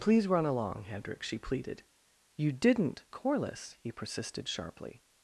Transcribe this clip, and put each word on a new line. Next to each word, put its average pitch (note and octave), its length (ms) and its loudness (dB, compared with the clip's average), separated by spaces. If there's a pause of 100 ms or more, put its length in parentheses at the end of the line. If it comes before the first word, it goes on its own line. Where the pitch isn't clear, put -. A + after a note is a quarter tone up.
"Please A3 260 6
run E3+ 200 4
along, A2 420 -2
Hedrick," - 320 -8
she - 160 -6
pleaded. - 460 -4 (520)
"You D3+ 160 0
didn't G3+ 560 4
Corliss," - 720 -4
he A2+ 100 -8
persisted - 560 -8
sharply. - 540 -10 (220)